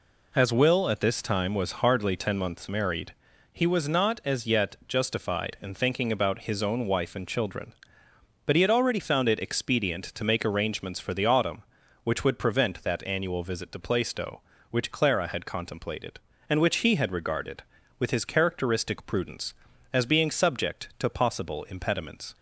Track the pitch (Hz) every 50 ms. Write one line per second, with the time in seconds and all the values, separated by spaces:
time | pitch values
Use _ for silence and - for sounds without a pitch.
0 | _ _ _ _ _ _ - 139 127 117 117 117 143 160 175 190 190 139 107 -
1 | - 110 - - - - 107 95 92 92 104 101 92 87 - - - 123 127 120
2 | 104 101 92 - - 107 101 98 92 90 85 - - - 98 107 104 92 85 85
3 | 85 - - _ _ _ _ _ _ _ _ - 170 175 180 175 143 147 156 175
4 | 196 214 233 - - 143 135 123 110 113 110 107 101 98 - _ - - - 127
5 | 131 - - 113 - - 90 85 87 - - - - 98 95 - 127 127 123 -
6 | 127 113 110 98 101 98 98 - - - 107 98 104 101 110 127 120 98 95 90
7 | 87 - - 104 92 - - 123 110 98 - - - 117 - _ - - - -
8 | - - _ _ _ _ _ _ _ - 143 165 185 190 220 247 254 254 240 208
9 | - - - 131 127 117 110 - 95 - - - - - 127 120 104 90 85 95
10 | 90 - - - 110 107 110 113 - 110 101 104 107 110 104 - - 92 92 -
11 | - - 90 95 98 113 127 131 110 87 78 - - _ _ _ _ _ _ _
12 | _ 117 117 - - 139 120 - - 120 104 131 123 101 90 - - 92 87 -
13 | - 95 98 95 95 92 90 87 85 92 92 85 92 - - 95 - - 120 120
14 | 120 - - - 87 - - - _ _ _ _ _ _ - 120 - - - -
15 | 151 143 123 101 87 85 - 87 - - - 90 87 - 80 82 - 85 78 -
16 | - - _ - _ _ _ _ _ _ 151 151 160 170 - - - 233 226 151
17 | 127 95 92 87 80 - 78 73 71 - 78 - - _ _ - _ _ _ _
18 | 127 - - 117 - - - 160 165 175 - - 139 120 113 110 - - 104 -
19 | - - - 98 85 - 69 - - - - - - - - - - _ - 127
20 | 120 120 151 160 160 156 - - 185 170 135 - - 82 - _ - - - _
21 | - 123 - - 123 117 - - 90 85 76 76 76 - 92 90 - - 101 92
22 | 82 73 - - - - - _